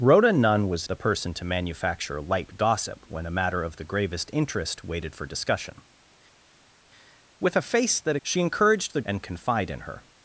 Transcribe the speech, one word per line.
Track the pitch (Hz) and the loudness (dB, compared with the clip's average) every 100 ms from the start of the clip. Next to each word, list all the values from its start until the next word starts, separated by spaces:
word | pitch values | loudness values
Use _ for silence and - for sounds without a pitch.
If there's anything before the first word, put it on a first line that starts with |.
Rhoda | 120 180 233 | 8 8 8
Nunn | 175 113 107 101 | 6 4 4 2
was | 85 - | -2 -4
the | |
person | 92 107 98 90 | -4 -2 -2 -4
to | 82 | -6
manufacture | 87 90 87 78 90 87 - 73 | -4 -2 -4 -4 -4 -4 -6 -8
light | 76 95 82 92 | -2 -2 -2 0
gossip | 107 110 - - - | 0 2 -4 -12 -10
when | 80 85 | -8 -4
a | 90 | -2
matter | 92 90 | 0 0
of | 82 | -4
the | - | -8
gravest | 80 101 98 85 - | -4 -2 -2 -4 -4
interest | 147 147 98 80 - | -2 -2 -2 -6 -8
waited | 92 85 80 | -6 -6 -6
for | - 73 | -10 -10
discussion. | 71 - 107 - - - _ _ _ _ _ _ _ _ _ _ - - - _ _ | -6 -2 -2 -4 -16 -20 _ _ _ _ _ _ _ _ _ _ -20 -20 -20 _ _
With | 180 | 0
a | 185 | 0
face | - 233 247 - | 2 0 2 0
that | 156 143 | 0 -2
she | - 180 | 0 0
encouraged | 175 - 214 214 - | 0 4 4 4 0
the | 147 | -4
and | 113 101 | -2 -4
confide | - 87 - 117 92 | -4 -6 0 0 0
in | 65 | -6
her. | - 50 - _ | -10 -14 -18 _